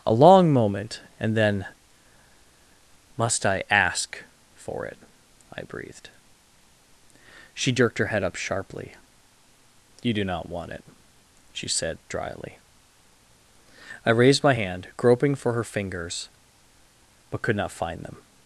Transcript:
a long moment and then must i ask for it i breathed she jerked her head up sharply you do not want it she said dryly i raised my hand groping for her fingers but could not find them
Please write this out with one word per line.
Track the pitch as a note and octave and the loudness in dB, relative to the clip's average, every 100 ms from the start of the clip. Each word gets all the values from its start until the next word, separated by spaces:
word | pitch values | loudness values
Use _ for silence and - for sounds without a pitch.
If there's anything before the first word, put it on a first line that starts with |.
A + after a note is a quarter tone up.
a | - | 0
long | A2+ D#3 F#3+ F3 | 6 10 10 8
moment | C3+ G#2+ G2+ A2+ - - - | 4 2 -2 -8 -14 -18 -6
and | A2 A2 | -2 2
then | G#2+ G2+ F#2+ - _ _ _ _ _ _ _ _ _ _ _ - _ - | 2 0 -8 -16 _ _ _ _ _ _ _ _ _ _ _ -20 _ -4
must | A#2 - | -2 0
i | G#2 F#2+ - | 0 -2 2
ask | G#2 F2+ - - - - _ _ - | 2 2 -2 -10 -14 -20 _ _ -16
for | - - | -12 -10
it | - - - _ _ _ _ - | -10 -14 -20 _ _ _ _ -16
i | |
breathed | - - - - - - _ _ _ _ _ _ _ - - - - - - | -12 -14 -14 -18 -20 -20 _ _ _ _ _ _ _ -20 -20 -20 -20 -20 -20
she | - - | -4 -2
jerked | B2 A#2 - | 2 2 2
her | G#2 | -2
head | G#2+ | 0
up | F#2 | -2
sharply | - - F#2+ - - - - _ _ _ _ _ _ _ _ _ - | -4 -6 -6 -6 -14 -14 -18 _ _ _ _ _ _ _ _ _ -8
you | B2 | -4
do | G#2+ | -2
not | F#2+ E2+ D#2+ | -4 -6 -8
want | E2+ D#2+ | -12 -12
it | - - - _ _ _ _ _ | -16 -18 -20 _ _ _ _ _
she | - F#2+ | -12 -6
said | - E2 D2+ _ | -4 -4 -8 _
dryly | - - - - - _ _ _ _ _ _ _ _ _ _ _ - - - | -8 -8 -12 -16 -18 _ _ _ _ _ _ _ _ _ _ _ -20 -20 -4
i | A#2 | 0
raised | A#2 B2+ C#3 | 4 4 6
my | D3 | 2
hand | A#2+ F#2+ F#2 - - | 2 -2 -6 -12 0
groping | A#2+ B2 C#3+ | 4 4 2
for | C#3 B2 | 0 -2
her | A#2 | -4
fingers | A2 G#2+ G2 F2+ E2+ - - _ _ _ _ _ _ _ _ _ _ | -4 -6 -6 -8 -8 -10 -12 _ _ _ _ _ _ _ _ _ _
but | - | -6
could | - G#2 | -2 -2
not | F2 | -4
find | - E2+ E2 | -6 -8 -8
them | - - _ _ | -14 -18 _ _